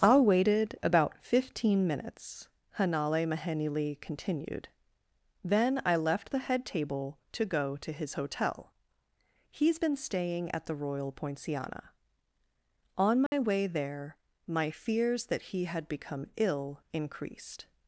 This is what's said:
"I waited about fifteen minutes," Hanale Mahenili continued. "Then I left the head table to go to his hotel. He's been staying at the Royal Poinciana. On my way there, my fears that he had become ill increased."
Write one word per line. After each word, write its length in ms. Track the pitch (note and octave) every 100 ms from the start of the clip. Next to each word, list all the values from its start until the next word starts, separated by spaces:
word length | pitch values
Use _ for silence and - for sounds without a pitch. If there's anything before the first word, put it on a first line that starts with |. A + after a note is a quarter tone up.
"I 140 | G3+ C#4
waited 600 | A#3 F#3 F#3+ G#3 A3 -
about 380 | F3 E3+ D3+ -
fifteen 680 | - B3+ C4 - A3 G3
minutes," 640 | F#3 C#3 - - - - - _ _ -
Hanale 480 | F#3 D#3+ D3+ D#3+ E3
Mahenili 720 | D#3 E3 D#3 D3+ D3 D3 D3
continued. 680 | - D3 - D#3 - - - _ _ _ _ _ _ _
"Then 360 | E3+ G#3 B3 C4+
I 100 | -
left 360 | E3+ D#3+ F3+ -
the 200 | C4+ C4
head 140 | B3+
table 540 | B3+ D#3 D3 C#3 C#3 - _
to 120 | -
go 300 | G3+ D#3+ C#3
to 160 | C#3+ -
his 220 | D3 D3+
hotel. 600 | - C#3+ - G3 - - _ _ _ _ _ _ _ _
He's 260 | - D4+ D#4+
been 200 | D#4+ C#4
staying 560 | - F#3 F3 F3 F3
at 140 | D#3+ -
the 80 |
Royal 360 | D3 C#3+ C#3 C3+
Poinciana. 800 | C3+ C#3+ C#3+ - C#3+ G1+ - - _ _ _ _ _ _ _ _ _ _ -
On 240 | G3 B3
my 200 | C#4 C#4+
way 260 | A3 G3 G3
there, 500 | E3 C#3 C#3+ C#3+ - _ _ -
my 240 | D#3+ D#3
fears 560 | - - A3 A#3+ A#3+ -
that 160 | D3 -
he 140 | F#3
had 240 | F3 E3 D#3
become 380 | C#3+ - C#3 - -
ill 440 | G#3+ C#3+ C#3 D3 _
increased." 720 | D#3+ D3+ - D3 - - - - _